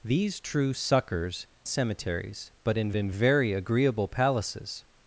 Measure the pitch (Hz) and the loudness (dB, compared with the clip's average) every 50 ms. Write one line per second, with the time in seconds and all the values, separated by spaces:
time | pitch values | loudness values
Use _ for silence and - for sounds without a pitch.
0 | - 110 123 175 208 208 180 - - - - 147 139 135 131 - - - 139 131 | 0 0 0 2 0 -2 -4 -8 -10 -2 0 0 0 0 0 -4 2 4 4 4
1 | - - 95 85 82 90 87 - - _ _ _ _ - - 147 127 113 104 - | 4 0 -4 -2 -2 -4 -6 -8 -12 _ _ _ _ -6 -2 -2 0 0 -2 -4
2 | - 98 87 87 95 101 101 - - - - _ _ 117 107 110 107 104 104 107 | -2 -2 -2 -2 -4 -8 -12 -14 -16 -18 -20 _ _ -2 0 0 0 0 0 0
3 | 101 98 92 98 117 127 143 147 127 110 98 98 92 - 113 120 139 135 117 110 | -2 -2 0 2 4 4 6 4 4 2 0 -2 0 0 2 4 4 2 2 0
4 | 101 92 - - 127 139 135 113 98 - - - - - - - - _ _ _ | -2 -2 0 2 2 2 2 0 -2 -4 -8 -10 -12 -12 -14 -16 -18 _ _ _
5 | _ | _